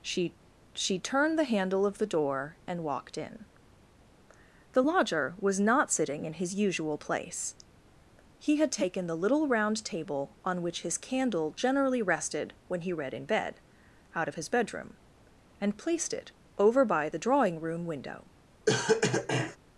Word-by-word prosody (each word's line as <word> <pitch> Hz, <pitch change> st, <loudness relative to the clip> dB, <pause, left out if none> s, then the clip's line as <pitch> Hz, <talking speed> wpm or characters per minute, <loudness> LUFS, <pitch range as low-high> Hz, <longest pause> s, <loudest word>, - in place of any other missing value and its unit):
She 175 Hz, -2 st, -2 dB, 0.4 s
she 195 Hz, -3 st, 0 dB
turned 290 Hz, -, +2 dB
the 315 Hz, -3 st, +2 dB
handle 195 Hz, -2 st, +2 dB
of 205 Hz, 0 st, -1 dB
the 215 Hz, -, 0 dB
door 150 Hz, -3 st, -1 dB
and 175 Hz, -2 st, -5 dB
walked 145 Hz, 0 st, -5 dB
in. 215 Hz, +8 st, -10 dB, 1.3 s
The 255 Hz, -, +5 dB
lodger 315 Hz, -, +3 dB
was 200 Hz, 0 st, +2 dB
not 225 Hz, +4 st, +5 dB
sitting 150 Hz, -2 st, +1 dB
in 160 Hz, -, -7 dB
his 180 Hz, +3 st, -4 dB
usual 170 Hz, -7 st, 0 dB
place; -, -, -4 dB, 0.8 s
he 300 Hz, 0 st, +2 dB
had 305 Hz, -2 st, +3 dB
taken 185 Hz, 0 st, -1 dB
the 165 Hz, -1 st, -3 dB
little 280 Hz, -, +3 dB
round 220 Hz, -3 st, +2 dB
table 145 Hz, -6 st, -5 dB
on 180 Hz, -2 st, -2 dB
which 175 Hz, -1 st, -3 dB
his 170 Hz, -1 st, -1 dB
candle 245 Hz, -, -1 dB
generally 260 Hz, -, +2 dB
rested 175 Hz, -7 st, -1 dB
when 180 Hz, -1 st, -3 dB
he 180 Hz, +1 st, -3 dB
read 150 Hz, -5 st, -5 dB
in 70 Hz, -, -9 dB
bed, -, -, -1 dB, 0.5 s
out 165 Hz, -2 st, -1 dB
of 145 Hz, -, -6 dB
his 165 Hz, -2 st, -6 dB
bedroom, 240 Hz, -3 st, -2 dB, 0.6 s
and 205 Hz, +1 st, -1 dB
placed 335 Hz, -, -1 dB
it -, -, -8 dB, 0.3 s
over 235 Hz, +7 st, +7 dB
by 155 Hz, -7 st, +1 dB
the 165 Hz, -, -5 dB
drawing 225 Hz, -, +3 dB
room 165 Hz, +1 st, -5 dB
window. 160 Hz, -, -9 dB
190 Hz, 155 wpm, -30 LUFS, 165-240 Hz, 1.3 s, over